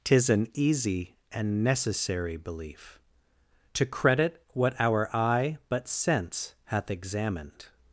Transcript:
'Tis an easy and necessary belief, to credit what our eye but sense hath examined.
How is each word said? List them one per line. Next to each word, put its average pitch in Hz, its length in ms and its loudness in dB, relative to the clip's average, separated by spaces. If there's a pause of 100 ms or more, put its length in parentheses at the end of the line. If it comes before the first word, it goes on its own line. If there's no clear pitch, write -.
'Tis 127 260 4
an 110 240 4
easy 120 600 -2 (160)
and 107 320 -2
necessary 95 760 -2
belief, 80 640 -12 (720)
to 135 120 0
credit 147 580 2 (100)
what 127 260 2
our 110 360 2
eye 120 420 2 (120)
but - 180 -2
sense - 680 -2 (100)
hath - 240 -4
examined. 95 800 -6 (260)